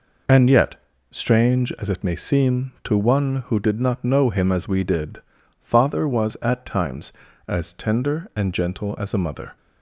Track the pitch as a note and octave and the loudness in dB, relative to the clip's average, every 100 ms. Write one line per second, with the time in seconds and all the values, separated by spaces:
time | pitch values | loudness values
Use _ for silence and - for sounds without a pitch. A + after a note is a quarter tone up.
0 | _ _ - C3+ B2+ C3 D2+ - _ _ | _ _ 2 4 6 4 2 -4 _ _
1 | _ - - A2 A#2+ B2+ B2 - G2 F#2 | _ -8 2 4 4 2 -2 -4 -4 -2
2 | F#2 E2+ - C#3 C3 B2+ C3 _ - G#2 | -2 -4 0 2 2 0 -4 _ -2 2
3 | A2 C#3 C#3 C3+ - G#2+ G#2+ G#2+ B2+ B2 | 2 2 0 -4 -2 0 0 0 -2 -2
4 | B2 C3+ C3 G2 F#2 F#2 F2+ F#2+ F2+ D#2+ | 0 2 2 2 2 0 0 -2 0 -2
5 | D2+ - _ _ _ _ _ A#2 C#3 D#3 | -4 -12 _ _ _ _ _ 2 2 -2
6 | D#3 A#2+ A2 - A#2 B2+ - G2 D#2+ C2 | -2 0 -2 -2 -4 -4 -2 -2 -2 -6
7 | - - - _ - F#2 F2 - A2+ A2+ | -10 -14 -20 _ -6 -4 -4 -6 -2 0
8 | C#3 D3+ F3 - G2 F2 F2 F#2 G#2 - | 0 -4 -6 -4 -2 -2 -4 -4 -6 -6
9 | G2 G#2 E2+ D2 A#1+ - _ _ | -4 -2 -2 -4 -12 -16 _ _